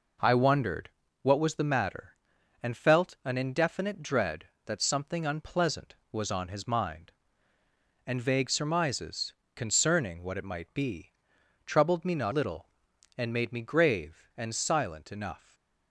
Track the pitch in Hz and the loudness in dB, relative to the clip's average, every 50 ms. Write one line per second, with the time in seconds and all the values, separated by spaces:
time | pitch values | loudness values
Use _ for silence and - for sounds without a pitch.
0 | _ _ _ _ - 113 123 123 127 135 139 143 117 98 78 - - - _ _ | _ _ _ _ 4 4 6 6 6 4 4 2 0 -2 -4 -6 -10 -14 _ _
1 | _ _ _ _ - 127 139 147 156 156 - - 156 147 139 123 104 90 - - | _ _ _ _ 2 4 4 4 4 -2 -2 -2 -2 0 0 0 0 -2 -6 -10
2 | - - _ _ _ _ _ _ _ _ _ _ - 120 120 - - 156 156 170 | -18 -18 _ _ _ _ _ _ _ _ _ _ -6 -6 -6 2 6 6 6 6
3 | 180 - - _ _ 135 123 127 131 131 127 - 165 - - - 185 208 202 180 | 4 0 -8 _ _ -4 -4 -2 -4 -2 0 0 0 0 0 -4 -6 -6 -6 -8
4 | 151 - 143 120 101 85 78 - - _ _ _ _ - 110 95 - - 147 143 | -6 0 0 0 2 0 -4 -8 -12 _ _ _ _ -10 -6 -2 -2 0 0 -2
5 | 147 _ - 170 160 143 147 156 - - - 180 175 156 - - - _ - _ | -4 _ -6 -4 -4 -4 -4 -6 -10 -4 0 0 2 2 0 -4 -10 _ -20 _
6 | _ _ - 107 104 101 104 92 90 87 98 101 - - 117 117 104 82 80 82 | _ _ -6 -4 -2 -2 -2 -4 -4 -4 -8 -8 -4 -2 0 0 0 -2 -6 -12
7 | 87 - _ _ _ _ _ _ _ _ _ _ _ _ _ _ _ _ _ _ | -18 -20 _ _ _ _ _ _ _ _ _ _ _ _ _ _ _ _ _ _
8 | _ - 123 127 113 135 131 135 131 - - - 151 151 165 175 170 143 113 - | _ -6 -6 -2 0 2 2 2 2 0 -2 -2 -2 0 0 0 0 0 -2 -4
9 | 82 80 - - - - - _ _ _ _ - 117 107 - - - 156 170 175 | -6 -10 -8 -8 -8 -8 -10 _ _ _ _ -8 -4 0 2 2 4 4 2 2
10 | 131 92 82 85 87 90 92 98 87 95 90 85 82 _ _ 139 143 131 98 80 | 0 -2 -6 -8 -6 -6 -6 -6 -4 -6 -8 -8 -8 _ _ -4 -4 -4 -4 -8
11 | - _ _ _ _ _ _ _ _ _ _ _ _ - - 156 151 160 180 170 | -12 _ _ _ _ _ _ _ _ _ _ _ _ 2 4 4 4 4 2 0
12 | - 180 175 151 120 101 135 151 131 101 82 80 - _ _ _ _ _ _ _ | 0 -2 -2 0 0 0 0 0 0 -2 -4 -8 -12 _ _ _ _ _ _ _
13 | - _ _ - 123 117 117 120 117 113 123 120 117 - - 156 170 151 113 90 | -20 _ _ -6 -4 -2 0 -2 -2 -2 -4 -8 -8 0 4 4 4 4 4 0
14 | 76 80 - - _ _ _ - 117 113 110 - - - 165 151 131 92 80 78 | -4 -10 -16 -20 _ _ _ -8 -8 -6 -4 -4 -2 0 0 0 0 -2 -6 -12
15 | 80 - 101 104 104 95 78 - _ _ _ _ _ _ _ _ _ _ | -14 -14 -10 -8 -8 -8 -8 -10 _ _ _ _ _ _ _ _ _ _